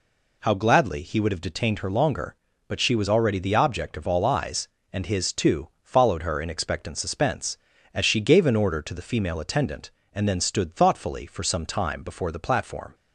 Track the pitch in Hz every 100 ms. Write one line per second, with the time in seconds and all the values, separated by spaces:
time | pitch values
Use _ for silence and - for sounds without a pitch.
0 | _ _ _ _ 110 98 110 147 117 76
1 | 76 107 104 92 87 - 117 101 98 104
2 | 156 107 - - _ _ _ 98 - 117
3 | 98 110 110 98 95 107 147 92 76 90
4 | 80 87 110 117 - - - _ _ 98
5 | 85 101 - - 160 82 73 _ _ 131
6 | 123 82 80 73 82 78 - 85 - 73
7 | - - 139 73 - - _ _ _ -
8 | - 113 104 175 156 110 101 80 - 85
9 | - 120 92 82 76 151 131 73 - _
10 | _ 101 104 92 - 110 85 - 185 -
11 | - 65 65 - 85 87 78 - 85 67
12 | 87 - 90 82 - 123 - - - -
13 | _